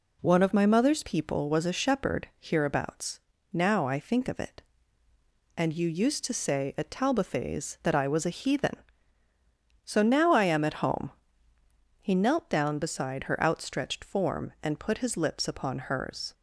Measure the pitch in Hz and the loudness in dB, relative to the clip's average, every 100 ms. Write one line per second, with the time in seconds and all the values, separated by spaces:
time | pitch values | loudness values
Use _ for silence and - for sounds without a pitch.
0 | _ _ 147 180 190 208 208 226 262 302 | _ _ 4 4 6 6 6 6 4 2
1 | - 160 - - 147 156 175 180 - 269 | -2 -4 -2 -4 0 0 0 -2 0 0
2 | - - - _ - 160 143 139 - _ | 0 -2 -6 _ -2 0 2 -2 -4 _
3 | - - _ _ _ 170 185 214 131 139 | -12 -12 _ _ _ 0 2 2 0 -2
4 | - 247 254 - - - _ _ _ _ | -2 -2 -2 -6 -8 -10 _ _ _ _
5 | _ _ _ _ _ - 165 156 170 160 | _ _ _ _ _ -4 -2 0 -4 0
6 | 247 - - 240 - 139 139 - 156 - | 0 -2 -6 -4 -2 -2 -2 -6 -8 -2
7 | 269 233 180 127 - 156 - - 175 156 | 0 0 -2 -4 -4 -6 -8 -4 0 2
8 | 139 156 175 - 262 277 - - _ _ | 2 0 -2 -4 -2 0 0 -4 _ _
9 | _ _ _ _ _ _ _ _ - 214 | _ _ _ _ _ _ _ _ -2 2
10 | 214 277 339 277 190 156 151 - 135 - | 4 4 6 6 4 2 0 0 -2 -2
11 | 139 - _ _ _ _ _ _ _ _ | -6 -12 _ _ _ _ _ _ _ _
12 | - 185 208 320 - 165 147 151 160 - | 0 2 2 0 0 -2 0 -2 -6 -6
13 | 135 135 - 147 160 - - - 131 - | -6 -6 -4 0 0 0 -6 -8 -6 -10
14 | - 202 165 76 131 - 156 151 - 220 | -6 -2 0 -2 -8 -6 -6 -4 -4 -4
15 | 247 180 151 - - - 139 131 - 131 | -4 -2 -2 -2 -8 -6 -6 -6 -4 -6
16 | - - - _ | -6 -10 -12 _